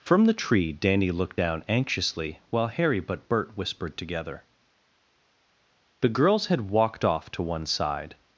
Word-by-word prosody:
From 180 +6 +6
the 225 - +6
tree 100 - +1
Danny 95 +3 +2
looked 90 0 -4
down 80 -3 -1
anxiously 90 - -1
while 115 0 +1
Harry 135 - +1
but - - -8
Bert - - -1
whispered - - -6
together. 80 -1 -7 1.6
The 125 - +4
girls 200 - +4
had 115 - -1
walked 110 +1 +2
off - - +1
to - - -4
one 80 -2 -5
side. 75 -1 -2
95 Hz, 150 wpm, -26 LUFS, 80-125 Hz, 1.6 s, From